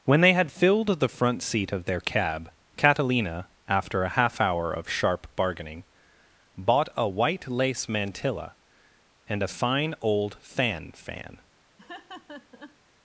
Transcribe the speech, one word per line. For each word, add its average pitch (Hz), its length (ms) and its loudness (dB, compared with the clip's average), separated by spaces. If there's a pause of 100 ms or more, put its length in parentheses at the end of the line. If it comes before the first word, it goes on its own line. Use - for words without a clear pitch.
When 143 180 6
they 180 120 8
had 175 180 2
filled 196 520 2
the 131 80 2
front 123 340 0
seat 104 300 -2
of 92 100 -4
their 90 160 -2
cab, 82 520 -2 (260)
Catalina, 127 720 2 (180)
after 98 360 0
a 92 80 0
half 120 300 0
hour 87 300 0
of 80 180 -6
sharp - 460 0
bargaining, 82 500 -4 (720)
bought 120 400 2
a 117 140 0
white 113 400 0
lace 131 420 -2
mantilla 101 680 -4 (760)
and 104 140 -4
a 95 60 -2
fine 139 520 -2
old 104 400 0
fan 104 520 -4
fan. - 520 -14 (1600)